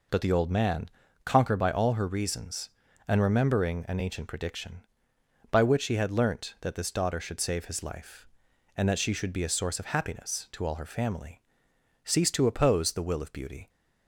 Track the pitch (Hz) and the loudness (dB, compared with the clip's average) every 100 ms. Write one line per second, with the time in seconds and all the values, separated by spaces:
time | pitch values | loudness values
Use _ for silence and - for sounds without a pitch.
0 | _ 98 95 90 82 95 110 80 - _ | _ 0 4 2 4 2 2 0 -6 _
1 | _ _ - 131 127 101 95 - 117 110 | _ _ 4 4 4 2 2 2 2 2
2 | 95 98 101 - 80 - - _ _ _ | 0 -2 -2 -4 -8 -12 -12 _ _ _
3 | - 101 101 110 135 120 87 85 - 92 | 0 4 4 4 4 2 2 -2 -4 -2
4 | 92 - 78 - 85 - - 85 _ _ | -2 -6 -10 -6 -6 -6 -12 -16 _ _
5 | _ _ _ _ _ 113 117 139 - 110 | _ _ _ _ _ 4 6 4 2 0
6 | 104 101 117 85 - - 92 87 87 - | 0 2 2 0 -10 -8 -6 -4 -4 -2
7 | 92 80 - 82 - 87 - 85 78 - | -2 -2 -8 -6 -2 -2 -4 -8 -8 -10
8 | - - - _ _ _ _ - 98 98 | -14 -20 -20 _ _ _ _ 0 2 2
9 | - 104 98 92 82 - 90 - - 151 | 0 -2 -4 -2 -2 -2 -2 -4 -4 -4
10 | - 80 - - - - 87 78 78 - | -4 -10 -8 -10 -10 -6 -4 -4 -8 -4
11 | 120 85 76 - _ _ _ _ _ _ | -2 -4 -10 -18 _ _ _ _ _ _
12 | - - 175 - 123 - 147 92 82 - | -2 0 2 2 2 4 4 4 0 -4
13 | 85 82 69 - 67 69 - _ _ _ | -2 -4 -4 -10 -10 -12 -16 _ _ _